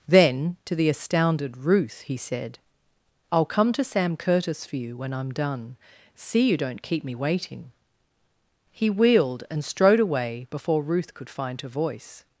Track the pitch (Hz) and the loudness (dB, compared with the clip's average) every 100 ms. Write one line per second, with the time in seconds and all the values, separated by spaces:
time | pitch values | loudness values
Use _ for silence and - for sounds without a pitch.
0 | - 185 156 127 165 175 - 165 160 147 | 8 6 8 2 -4 -6 -6 0 0 0
1 | - 170 165 160 139 123 143 202 120 - | 0 2 2 0 -4 -4 2 2 2 -8
2 | - 127 - 123 120 123 _ _ _ _ | -8 -8 -4 -6 -8 -14 _ _ _ _
3 | _ _ _ 170 160 - 226 240 262 202 | _ _ _ 0 2 2 2 2 -2 0
4 | 175 165 - 180 175 156 - 139 120 123 | -2 -2 2 2 0 -8 -8 -8 -8 -8
5 | 131 131 131 131 143 131 117 127 _ _ | -8 -6 -6 -4 -4 -4 -10 -16 _ _
6 | _ - - 226 262 160 135 117 - 165 | _ -14 -2 2 2 2 -2 -8 -6 -6
7 | 139 120 143 180 - 127 123 _ _ _ | -4 -4 -2 -2 -4 -14 -16 _ _ _
8 | _ _ _ _ _ _ _ - 220 196 | _ _ _ _ _ _ _ -4 -2 4
9 | 233 226 131 123 - 156 143 - 190 220 | 6 6 2 -4 -8 -6 -6 4 6 6
10 | 208 139 120 117 127 147 - 156 147 175 | 2 0 -2 -6 -10 -8 0 0 0 -2
11 | 170 - 123 - 131 127 131 131 156 113 | -4 -12 -14 -8 -8 -8 -8 -4 -4 -6
12 | - - _ _ | -16 -20 _ _